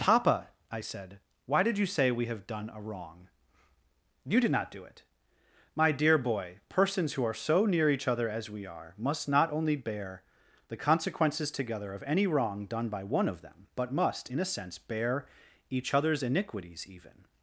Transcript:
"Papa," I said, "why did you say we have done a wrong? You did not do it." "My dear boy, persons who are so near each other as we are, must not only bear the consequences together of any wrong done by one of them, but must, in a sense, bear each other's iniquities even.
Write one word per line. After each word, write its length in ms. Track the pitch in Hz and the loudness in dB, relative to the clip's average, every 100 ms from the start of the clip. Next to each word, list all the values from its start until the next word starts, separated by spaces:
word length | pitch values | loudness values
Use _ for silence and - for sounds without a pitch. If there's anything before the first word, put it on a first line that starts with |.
"Papa," 480 | - 233 214 104 - _ _ | 6 6 6 2 -2 _ _
I 100 | 113 | -8
said, 380 | - 104 92 98 _ _ | -6 -10 -12 -16 _ _
"why 160 | - 147 | 0 2
did 160 | 202 208 | 2 0
you 80 | |
say 240 | 202 - 127 | 0 2 2
we 160 | 120 | 2
have 220 | 117 113 - | -2 -4 -6
done 240 | 107 107 | -6 -6
a 100 | 110 | -8
wrong? 480 | 107 98 85 85 90 _ _ _ _ _ _ _ _ _ | -8 -8 -10 -14 -20 _ _ _ _ _ _ _ _ _
You 140 | 131 214 | 0 2
did 100 | 240 | 4
not 220 | 127 - | 2 -2
do 120 | 98 | -10
it." 200 | 90 - _ _ _ _ _ _ _ | -16 -20 _ _ _ _ _ _ _
"My 160 | - 160 | 2 2
dear 260 | 147 156 156 | 4 4 4
boy, 400 | 123 104 90 95 _ | 4 -2 -2 -12 _
persons 440 | - 196 - 151 | 2 4 4 0
who 100 | - | 2
are 120 | 117 | 0
so 320 | 110 - 170 220 | 0 2 4 4
near 200 | 175 151 | 4 4
each 200 | 143 - | 2 0
other 200 | 120 117 | 0 0
as 220 | 110 104 | -4 -6
we 160 | 104 | -8
are, 300 | 95 82 82 95 | -10 -12 -14 -4
must 320 | 123 156 - | -2 -2 2
not 220 | 143 160 | 4 4
only 240 | 151 156 | 0 0
bear 480 | 147 120 107 95 92 _ _ _ _ _ | -2 -2 -4 -6 -10 _ _ _ _ _
the 80 | 113 | -4
consequences 760 | - 160 185 - 156 - 147 | 2 2 2 2 0 2 -4
together 420 | - 117 110 101 | -4 -4 -4 -6
of 80 | 98 | -8
any 240 | 131 165 | -2 0
wrong 400 | 202 151 113 101 | 2 2 0 -2
done 240 | 101 113 117 | -4 -4 -2
by 140 | 101 | -4
one 260 | 98 147 185 | -2 0 0
of 120 | 87 | -4
them, 240 | 78 - 101 | -12 -20 -12
but 180 | - 123 | -6 -4
must, 340 | 143 160 - - | 0 0 -2 -6
in 120 | 127 | -4
a 60 | |
sense, 340 | - - 92 - | -4 -4 -8 -12
bear 480 | - 110 117 135 - - - _ _ | -6 -2 0 -2 -4 -20 -20 _ _
each 240 | 127 - | -4 0
other's 300 | 139 156 151 | 2 2 0
iniquities 640 | 123 151 202 101 87 85 - | 2 0 0 -8 -8 -14 -14
even. 400 | 92 73 - - _ | -16 -18 -20 -20 _